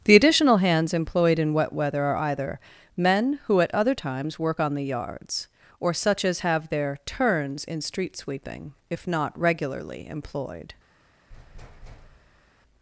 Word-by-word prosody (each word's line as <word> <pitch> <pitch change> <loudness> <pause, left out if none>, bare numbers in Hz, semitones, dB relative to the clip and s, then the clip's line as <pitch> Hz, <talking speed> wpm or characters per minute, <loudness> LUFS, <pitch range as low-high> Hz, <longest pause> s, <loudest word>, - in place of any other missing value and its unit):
The 210 - +11
additional 290 -1 +8
hands 165 -4 +2
employed 170 0 +2
in 155 -1 +1
wet 155 0 0
weather 145 -1 -1
are 140 -1 0
either 140 -2 -3 0.4
men 200 +11 +3
who 200 -6 +4
at 170 - 0
other 215 +6 +3
times 140 - -6
work 160 0 -1
on 150 -2 0
the 140 -1 -4
yards, 130 -3 -6 0.3
or 175 -1 0
such 200 +4 +1
as 180 -3 0
have 160 -2 -1
their" 145 -3 -3
turns" 150 - -1
in 160 -2 -7
street 185 +3 -5
sweeping, 140 +1 -10 0.2
if 170 +2 -8
not 155 -5 -2
regularly 165 -5 -2
employed. 150 -2 -10
160 Hz, 145 wpm, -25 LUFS, 145-185 Hz, 0.4 s, The